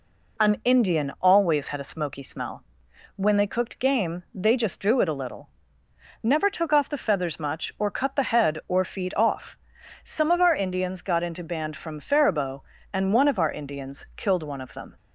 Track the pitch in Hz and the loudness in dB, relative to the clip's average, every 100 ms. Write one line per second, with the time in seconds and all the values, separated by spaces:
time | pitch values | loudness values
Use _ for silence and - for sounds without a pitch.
0 | _ _ _ _ 208 208 240 254 196 160 | _ _ _ _ 2 2 2 4 4 0
1 | 139 - 185 202 185 151 131 143 139 - | -2 2 4 6 4 0 0 -2 -2 -2
2 | 147 - 135 - 123 120 _ _ _ - | -4 -2 -4 -2 -6 -8 _ _ _ -20
3 | - - 196 208 202 233 240 - 262 269 | -20 -2 2 2 0 -2 -4 0 0 2
4 | 170 175 - 185 180 240 220 - 196 262 | 0 -4 -10 -2 0 2 0 -2 0 2
5 | 170 139 131 107 - _ _ _ _ _ | 0 -2 -6 -8 -16 _ _ _ _ _
6 | - - 220 302 392 - 330 294 277 277 | -20 -6 0 2 2 0 2 2 2 -4
7 | - 196 175 - 151 165 - - 208 - | 0 0 0 -2 -4 -4 -8 -4 -4 -2
8 | 262 - 240 240 175 151 - 180 180 196 | -2 -2 0 2 2 0 -2 0 0 -4
9 | 180 - 220 - - - _ - - - | -4 0 0 0 -10 -20 _ -20 -20 -16
10 | - - 302 349 349 269 190 180 185 185 | -6 0 2 4 4 2 0 -2 -4 -4
11 | - 170 170 170 165 165 156 151 165 151 | -2 -2 -2 -6 -6 -4 -4 -6 -10 -10
12 | - 294 269 151 135 139 - - - 190 | 0 2 2 2 -4 -6 -14 -20 -8 -2
13 | 190 214 285 208 160 - 139 139 135 139 | 2 4 4 2 -2 -2 -8 -8 -6 -8
14 | - - 208 185 151 139 131 110 98 - | -10 -6 0 0 -2 -8 -8 -10 -14 -18
15 | _ | _